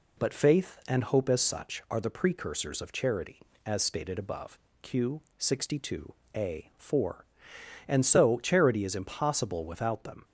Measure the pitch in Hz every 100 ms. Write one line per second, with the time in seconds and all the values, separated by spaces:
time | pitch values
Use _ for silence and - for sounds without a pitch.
0 | _ _ 113 - 147 175 180 - - 131
1 | 117 135 135 123 - - - - _ -
2 | 113 - 185 - 85 73 76 69 73 -
3 | 131 101 78 - - _ - 104 - 82
4 | 85 90 95 90 - - _ _ - 131
5 | 120 151 _ _ - 135 - 147 - 80
6 | 73 - _ 107 98 78 - _ - 147
7 | 92 - _ _ - - - - - 139
8 | 131 - 131 117 - 180 143 107 95 98
9 | 95 - 147 147 110 85 80 82 113 110
10 | - - _